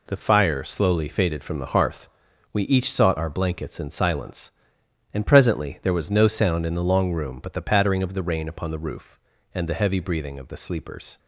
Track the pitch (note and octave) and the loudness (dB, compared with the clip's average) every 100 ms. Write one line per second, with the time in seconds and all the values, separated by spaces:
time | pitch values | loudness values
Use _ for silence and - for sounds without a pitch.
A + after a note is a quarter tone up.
0 | - G2 - G#2 F#2+ C#2 - - G2 F2 | -8 -6 4 4 4 0 -6 0 2 2
1 | D2+ - F2+ D2+ - D2+ B1+ - C#2 - | 0 0 0 -2 -6 -6 0 2 0 -2
2 | - _ _ _ _ G#2 G2+ C3 - - | -20 _ _ _ _ -4 2 2 0 2
3 | G#2 D#2+ D#2+ E2 F#2 F2 D2 - D2 - | 2 4 -2 0 -2 -2 -8 -8 -8 -2
4 | F2+ D2+ G#1+ - - _ _ _ _ _ | 0 0 -6 -12 -14 _ _ _ _ _
5 | _ G#2+ - C#3+ A#2+ C#2 D2 - G2 F2 | _ -4 6 6 6 2 -4 -4 0 0
6 | D#2 G#2 A2 - F#2+ E2 E2 E2+ F2 F#2+ | 0 4 4 4 2 2 -2 0 2 2
7 | F#2 E2 C#2+ C2 F#2 - - G#2 G2 F#2+ | 2 -2 -4 -8 -8 -8 0 2 4 0
8 | F#2 F#2+ E2+ D#2+ D#2 - D#2+ D#2 D#2+ G#1+ | -2 -4 -2 -2 -4 -6 -6 -4 -6 -8
9 | - _ _ _ _ - E2 E2 G2+ F#2 | -14 _ _ _ _ -6 -4 0 0 0
10 | F2 E2 C#2+ C#2 B1+ - - E2+ - - | -2 -4 -4 -10 -10 -10 -4 -6 -6 -12
11 | - - | -14 -16